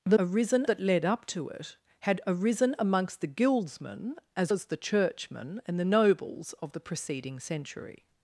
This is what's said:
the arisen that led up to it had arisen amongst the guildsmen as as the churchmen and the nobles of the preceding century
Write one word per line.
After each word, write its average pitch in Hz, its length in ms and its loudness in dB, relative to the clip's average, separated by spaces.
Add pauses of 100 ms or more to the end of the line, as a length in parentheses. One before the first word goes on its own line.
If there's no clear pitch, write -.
the 208 140 6
arisen 220 480 2
that 196 140 2
led 180 240 2
up 208 220 0
to 160 220 -6
it - 280 -14 (240)
had 196 260 0
arisen 220 520 2
amongst 190 420 0
the 165 60 -2
guildsmen 196 880 -2 (200)
as 185 180 2
as 190 160 0
the 160 120 -6
churchmen 175 920 -2
and 175 120 -2
the 175 60 0
nobles 196 800 2
of 147 80 -8
the 160 80 -8
preceding 135 640 -8
century - 640 -8 (200)